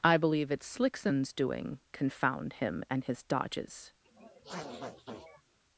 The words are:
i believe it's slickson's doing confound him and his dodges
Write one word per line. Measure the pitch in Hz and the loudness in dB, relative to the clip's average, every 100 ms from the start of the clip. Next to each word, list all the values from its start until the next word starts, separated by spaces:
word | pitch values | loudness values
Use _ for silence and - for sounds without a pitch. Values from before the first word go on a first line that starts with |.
i | 165 165 | 8 6
believe | 160 151 143 | 6 4 2
it's | 185 | -2
slickson's | - - 254 - 208 139 135 | -4 0 0 2 0 2 0
doing | - 131 - - 139 _ | 0 0 0 -4 -8 _
confound | - 135 - 135 139 - | -2 -2 2 0 2 -6
him | - 113 87 - | -2 -2 -2 -2
and | 131 | -2
his | - 123 | -2 -6
dodges | - 131 - - - - - _ _ - - - - 180 - 240 - - - - - - _ _ _ | 0 -2 0 -6 -8 -14 -20 _ _ -20 -20 -20 -12 -10 -8 -8 -10 -12 -14 -14 -16 -20 _ _ _